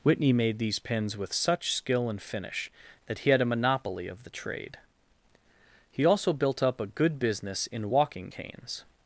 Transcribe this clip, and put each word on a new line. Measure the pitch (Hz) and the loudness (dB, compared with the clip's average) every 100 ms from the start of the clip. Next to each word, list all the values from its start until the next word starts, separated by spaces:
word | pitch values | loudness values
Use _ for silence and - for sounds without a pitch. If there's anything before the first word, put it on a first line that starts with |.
Whitney | 143 160 143 | 4 4 4
made | 120 113 110 | 4 4 0
these | 113 98 | -2 -2
pins | - 113 104 | -2 -2 -2
with | 101 95 | -4 -4
such | - - 170 - | -2 0 0 -2
skill | - - 123 120 | -4 0 0 0
and | 101 | -4
finish | - 107 87 - - - - - - | -6 -8 -6 -8 -10 -14 -20 -20 -8
that | 110 | 0
he | 139 | 4
had | 135 | 4
a | 120 | 4
monopoly | 117 123 135 98 92 90 | 2 2 2 -2 -6 -8
of | 95 | -10
the | 123 | -14
trade. | - - - - - _ _ _ _ _ _ _ _ _ _ _ | -10 -8 -8 -10 -16 _ _ _ _ _ _ _ _ _ _ _
He | - | 2
also | 151 202 - | 4 4 2
built | 139 135 131 | 2 0 2
up | 131 120 | 0 0
a | 101 | -8
good | - 160 143 | 0 0 2
business | 120 104 101 95 - | -2 -2 -4 -6 -6
in | 117 104 | -6 0
walking | 131 147 98 95 | 2 0 -4 -12
canes. | - - - - - - _ | -12 -14 -14 -14 -14 -16 _